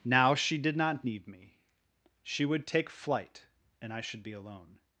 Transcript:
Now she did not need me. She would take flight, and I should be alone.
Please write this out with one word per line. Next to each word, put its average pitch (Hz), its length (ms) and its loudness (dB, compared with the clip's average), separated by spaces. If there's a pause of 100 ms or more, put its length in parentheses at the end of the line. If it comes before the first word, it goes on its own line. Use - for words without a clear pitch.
Now 127 300 6
she 151 240 0
did 151 180 0
not 156 280 0
need 107 240 -6
me. 92 300 -20 (640)
She - 200 -4
would 147 220 -2
take 123 240 0
flight, - 560 -4 (340)
and 113 140 -8
I 113 80 -6
should 110 220 -10
be 110 80 -10
alone. 98 500 -16 (200)